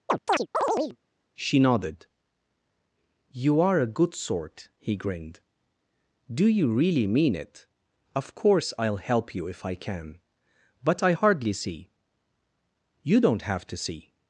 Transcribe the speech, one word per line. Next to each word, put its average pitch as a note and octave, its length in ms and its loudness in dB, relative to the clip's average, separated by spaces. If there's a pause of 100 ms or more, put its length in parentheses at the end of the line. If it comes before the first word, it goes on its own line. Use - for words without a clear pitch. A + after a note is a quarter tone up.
(1400)
She - 220 0
nodded. G#2+ 480 0 (1200)
"You D3 300 2
are F#3 180 2
a A#2 140 0
good E3+ 220 0
sort," - 540 -8 (100)
he G#2+ 180 -4
grinned. E2+ 420 -8 (960)
"Do D#3+ 140 2
you F#3+ 260 4
really C#3 340 2
mean A#2+ 280 2
it? - 320 -12 (480)
Of - 200 -6
course G3 440 2
I'll G#2+ 300 -2
help A#2+ 260 0
you F2 120 -4
if - 180 -12
I F#2 100 -4
can, E2 440 -10 (600)
but D#3+ 220 0
I F#3 100 4
hardly D#3+ 440 2
see" E2+ 360 -10 (1120)
"You G#3 200 4
don't B2 220 2
have G2 260 -4
to F2+ 80 -10
see. - 360 -10 (160)